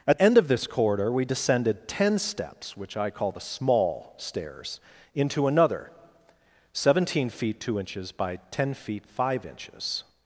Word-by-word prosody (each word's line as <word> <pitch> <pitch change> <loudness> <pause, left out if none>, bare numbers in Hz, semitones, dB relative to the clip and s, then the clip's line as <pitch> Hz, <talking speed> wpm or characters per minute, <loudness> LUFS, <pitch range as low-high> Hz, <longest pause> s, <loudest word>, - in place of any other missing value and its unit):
At 145 0 +6
end 210 +5 +7
of 180 -11 +8
this 125 -3 +2
corridor 105 -1 +1
we 130 0 +2
descended 130 -3 +1
ten 205 +1 +2
steps, 205 - -5
which 100 +1 -11
I 105 -1 -1
call - - -3
the - - -13
small - - 0
stairs, - - -8 0.3
into 140 0 +1
another, 160 +3 +3 0.8
seventeen 145 -4 +3
feet 110 -2 -4
two 115 -5 -2
inches 95 0 -7
by 90 -1 -4
ten 140 -1 -1
feet 105 -4 -9
five 130 0 -2
inches. - - -6
130 Hz, 150 wpm, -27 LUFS, 105-145 Hz, 0.8 s, of